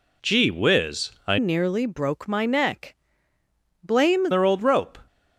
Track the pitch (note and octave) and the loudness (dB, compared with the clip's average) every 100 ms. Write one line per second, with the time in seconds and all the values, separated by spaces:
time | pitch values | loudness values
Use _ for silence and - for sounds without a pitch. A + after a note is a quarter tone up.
0 | _ _ - A3 E3+ E2 A#2+ F#3 D#2+ D2 | _ _ -2 2 2 2 2 2 -2 -8
1 | - _ - G2 G#3 E3 F3+ G3 B3 D3+ | -10 _ -2 0 0 0 -2 -2 -6 -4
2 | C#3+ D3+ - G#3 A3+ C4+ B3+ G#2+ - _ | -6 -6 -6 -4 0 0 -2 -4 -18 _
3 | _ _ _ _ _ _ _ _ - A#3 | _ _ _ _ _ _ _ _ -2 2
4 | D#4 F#4 F#4 F#3 F#3+ F#3+ A#3+ A#3+ - - | 2 2 2 2 2 2 2 0 -2 -16
5 | - _ _ | -20 _ _